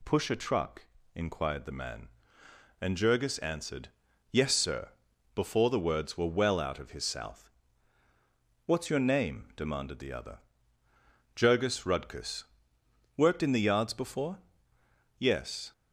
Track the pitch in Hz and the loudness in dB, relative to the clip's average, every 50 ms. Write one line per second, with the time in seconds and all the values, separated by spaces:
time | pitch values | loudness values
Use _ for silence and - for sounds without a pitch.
0 | - - - 151 - - 190 - - - 135 101 64 - - - - _ _ - | 0 2 0 0 2 0 -4 -6 -2 0 0 0 0 -2 -10 -20 -20 _ _ -20
1 | _ _ _ - 85 80 - - 82 78 73 71 60 - 67 65 65 62 57 55 | _ _ _ -6 -6 -6 -4 -2 -2 -2 -2 -4 -8 -10 -8 -8 -8 -10 -10 -12
2 | 55 - - _ _ _ _ - - - - - - _ _ _ 92 92 95 85 | -16 -20 -20 _ _ _ _ -20 -20 -20 -20 -20 -20 _ _ _ -2 -2 0 2
3 | 104 113 120 123 135 135 - - - 78 80 73 - - - 65 60 - _ _ | 4 4 4 2 0 -4 -4 -6 -6 -6 -6 -6 -8 -10 -10 -12 -12 -14 _ _
4 | _ _ _ _ _ _ - 117 135 135 - - - 87 69 60 - - _ _ | _ _ _ _ _ _ 2 2 4 4 2 0 0 0 -2 -4 -8 -12 _ _
5 | _ _ _ _ _ _ _ 104 95 - - 113 113 123 127 117 82 82 78 78 | _ _ _ _ _ _ _ -4 -4 0 2 4 4 4 2 2 2 2 0 0
6 | 78 - - - 85 82 80 95 104 104 98 87 73 67 67 69 69 - - 69 | -2 -4 -4 -4 -4 0 2 2 4 4 2 2 -2 -4 -6 -10 -12 -14 -10 -8
7 | - - - 65 55 50 - - - _ _ _ _ _ _ _ _ _ _ _ | -6 -6 -6 -6 -10 -10 -12 -16 -20 _ _ _ _ _ _ _ _ _ _ _
8 | _ _ _ _ _ _ _ _ _ _ _ _ _ - 165 170 - - 156 139 | _ _ _ _ _ _ _ _ _ _ _ _ _ 2 2 2 2 0 0 2
9 | 131 127 135 143 117 78 65 - - - - - 76 78 76 69 69 69 69 62 | 4 4 4 2 2 0 -4 -8 -14 -18 -8 -6 -4 -2 -2 -4 -4 -8 -10 -12
10 | 69 67 65 60 - 57 - - _ _ _ _ _ _ _ _ _ _ _ _ | -10 -10 -10 -10 -10 -12 -16 -16 _ _ _ _ _ _ _ _ _ _ _ _
11 | _ _ _ _ _ _ _ - 117 120 123 117 123 123 - - - 92 90 82 | _ _ _ _ _ _ _ 4 6 6 6 6 4 -2 -4 -4 0 0 0 0
12 | - - - - - - - - - _ _ _ _ _ _ _ _ _ _ _ | 0 -6 -12 -10 -10 -10 -10 -12 -14 _ _ _ _ _ _ _ _ _ _ _
13 | _ _ _ - 147 165 180 175 170 143 131 117 104 104 101 104 113 - - - | _ _ _ 4 4 4 4 4 0 2 2 4 4 4 4 2 0 -2 -4 -8
14 | 131 - - 139 139 165 190 190 _ _ _ _ _ _ _ _ _ _ _ _ | -8 -6 -4 -6 -4 -4 -6 -10 _ _ _ _ _ _ _ _ _ _ _ _
15 | _ _ _ _ 123 131 101 71 62 - - - - - _ _ _ _ | _ _ _ _ 4 4 4 4 0 -8 -10 -10 -12 -14 _ _ _ _